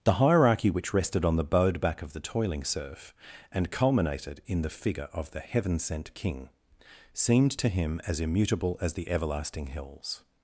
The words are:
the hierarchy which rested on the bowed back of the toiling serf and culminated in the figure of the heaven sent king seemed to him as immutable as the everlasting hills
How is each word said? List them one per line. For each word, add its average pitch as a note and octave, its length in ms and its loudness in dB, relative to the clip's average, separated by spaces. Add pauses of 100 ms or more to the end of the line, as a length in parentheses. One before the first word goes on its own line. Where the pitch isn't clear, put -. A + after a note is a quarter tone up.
the G2+ 100 4
hierarchy B2 580 6
which F2 240 -4
rested F#2 280 2
on E2 120 4
the E2 80 2
bowed F2+ 360 2
back E2 220 -2
of C#2+ 120 -10
the D2+ 60 -10
toiling E2 440 -4
serf - 500 -8 (380)
and F#2 180 -2
culminated E2 760 0
in F2 160 0
the D#2 60 -2
figure D2+ 440 -6
of D#2+ 160 -6
the D2+ 120 -10
heaven G2 360 -2
sent D#2 380 -6
king C2 340 -6 (640)
seemed C3 440 4
to - 100 -2
him E2+ 400 0
as D#2 140 -2
immutable F2 580 0
as E2+ 140 -2
the F2 160 -8
everlasting D#2 580 -4
hills C#2+ 560 -12 (200)